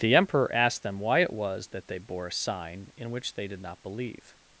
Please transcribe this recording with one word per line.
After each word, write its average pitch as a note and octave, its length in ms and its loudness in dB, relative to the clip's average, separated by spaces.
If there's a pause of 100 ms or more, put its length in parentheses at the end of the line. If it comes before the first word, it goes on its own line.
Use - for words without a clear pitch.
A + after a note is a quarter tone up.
The A2+ 140 6
emperor D#3 360 6
asked A#2+ 300 2
them G2 180 -6
why A#2 200 4
it F3 120 2
was G2+ 360 -4
that - 200 -10
they F#2+ 120 -6
bore F#2 260 -6
a F2 60 -8
sign F2+ 560 -6 (100)
in A#2 140 -8
which B2 240 -8
they G#2 120 -6
did F#2+ 140 -8
not F#2+ 220 -12
believe. A2 520 -8 (240)